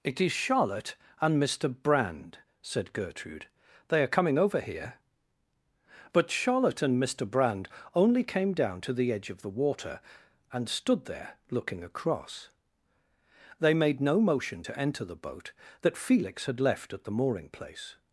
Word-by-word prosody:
"It 140 -2 -3
is 185 -3 +3
Charlotte 260 -1 +1 0.2
and 155 -1 +3
Mister 145 +2 +1
Brand," 130 - 0 0.2
said - - -5
Gertrude. - - -8 0.4
"They 160 -2 +5
are 130 - +1
coming 160 -6 +4
over 200 +2 +3
here." - - -9 1.2
But - - +4
Charlotte 250 -4 +2
and 130 -4 +3
Mister 130 0 -1
Brand 110 -6 +1 0.2
only 235 +8 +5
came 195 -3 -1
down 95 - -1
to 130 - -3
the 125 -1 +1
edge 105 -1 -7
of 95 -3 -12
the 105 - -7
water, 135 +7 -3 0.5
and 120 -2 -4
stood 250 - +1
there, - - -11
looking - - -4
across; - - -5 1.1
they 155 -1 +6
made 150 -4 +2
no 145 +8 +4
motion 135 - +1
to 85 - -10
enter 140 +1 -2
the - - -12
boat - - -12 0.3
that - - +2
Felix 255 -2 +1
had 135 -2 -4
left 135 -1 0
at 95 - -10
the 110 - -11
mooring 115 - -1
place. - - -13
140 Hz, 160 wpm, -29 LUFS, 125-165 Hz, 1.2 s, they